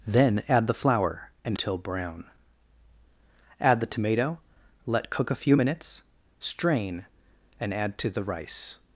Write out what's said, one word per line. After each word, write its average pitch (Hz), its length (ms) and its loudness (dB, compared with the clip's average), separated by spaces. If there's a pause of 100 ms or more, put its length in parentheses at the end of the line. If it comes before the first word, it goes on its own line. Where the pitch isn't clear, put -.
Then 110 440 4
add 117 180 4
the 113 60 0
flour 104 580 0 (120)
and 110 140 -4
till 98 240 -2
brown. 87 480 -6 (1400)
Add 123 200 4
the 117 60 -2
tomato, 117 520 0 (460)
let 113 240 0
cook - 220 -2
a 131 40 2
few 139 200 4
minutes, 139 500 0 (360)
strain, 104 680 -2 (540)
and 101 140 -4
add 104 260 -4
to - 100 -2
the 101 140 -4
rice. - 540 -8 (180)